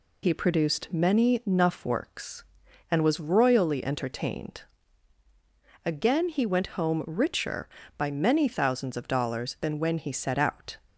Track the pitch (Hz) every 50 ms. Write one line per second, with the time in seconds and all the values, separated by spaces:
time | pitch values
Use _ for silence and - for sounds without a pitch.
0 | _ _ _ _ - 185 160 - - 185 156 160 151 151 - - - - - 160
1 | 170 180 202 220 233 247 247 226 - 202 185 180 180 175 - - - 123 120 -
2 | - _ _ - - - - - - - _ _ _ - - - _ _ 170 160
3 | 156 156 151 - 151 151 180 214 247 254 247 226 180 160 151 135 - 135 143 -
4 | - 131 - - - 131 - - - - - - - _ _ _ _ _ _ _
5 | _ _ _ _ _ _ _ _ _ _ _ _ _ _ - - _ 175 160 143
6 | - 226 269 311 349 349 311 - 240 208 185 180 190 - - - 165 160 160 160
7 | - - 156 180 269 330 - - - - - - - _ - - - - _ -
8 | 147 147 143 143 156 220 277 330 302 247 - - 143 131 131 - - 131 - 123
9 | - - 131 127 123 117 117 117 120 - - _ - 156 151 147 156 165 165 160
10 | - 139 131 - - 139 127 135 143 120 - - _ - - - _ _ _